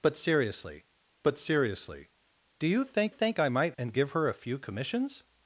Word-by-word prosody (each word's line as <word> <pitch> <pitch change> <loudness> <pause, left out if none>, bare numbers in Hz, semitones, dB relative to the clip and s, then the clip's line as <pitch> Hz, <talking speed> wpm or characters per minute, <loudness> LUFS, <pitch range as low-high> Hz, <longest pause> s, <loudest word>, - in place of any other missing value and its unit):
But 155 -1 +3
seriously 150 - 0 0.4
but 145 -1 +2
seriously, 145 -8 -1 0.5
do 155 - 0
you 230 +10 +3
think 215 -5 0
think 220 -2 0
I 155 -2 +5
might 140 +6 +1
and 120 -2 -5
give 140 +1 +1
her 160 -2 +2
a - - -1
few 125 +2 -6
commissions? 250 - -4
155 Hz, 175 wpm, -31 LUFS, 135-210 Hz, 0.5 s, I